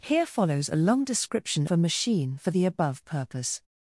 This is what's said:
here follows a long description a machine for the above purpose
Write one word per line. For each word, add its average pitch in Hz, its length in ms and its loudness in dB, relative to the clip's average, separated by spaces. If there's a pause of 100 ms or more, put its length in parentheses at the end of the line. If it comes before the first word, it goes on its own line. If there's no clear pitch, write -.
here 330 220 2
follows 151 420 0
a - 80 -2
long 214 300 4
description - 640 -2
a 175 80 4
machine 165 600 0
for - 120 -4
the 180 160 2
above 156 400 -2
purpose 131 580 -6 (200)